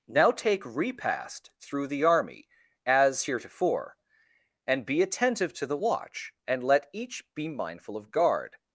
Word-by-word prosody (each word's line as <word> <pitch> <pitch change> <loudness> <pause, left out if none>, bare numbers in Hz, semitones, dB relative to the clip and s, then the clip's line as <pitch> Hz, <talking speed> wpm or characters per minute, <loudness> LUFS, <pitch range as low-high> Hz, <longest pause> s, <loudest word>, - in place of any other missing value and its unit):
Now - - +6
take 205 -4 0
repast 255 0 -4
through 140 0 -5
the 145 +1 -3
army, 170 - +3 0.4
as 135 +1 +5
heretofore, - - -2 0.7
and 130 0 +1
be 320 +6 +3
attentive 245 - +1
to - - -5
the 145 +1 -2
watch, 145 - -3
and 130 0 -1
let 140 +2 +3
each 240 +4 -8
be 155 0 -5
mindful 85 - -8
of 105 0 -12
guard. - - +1
145 Hz, 145 wpm, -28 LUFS, 135-220 Hz, 0.7 s, Now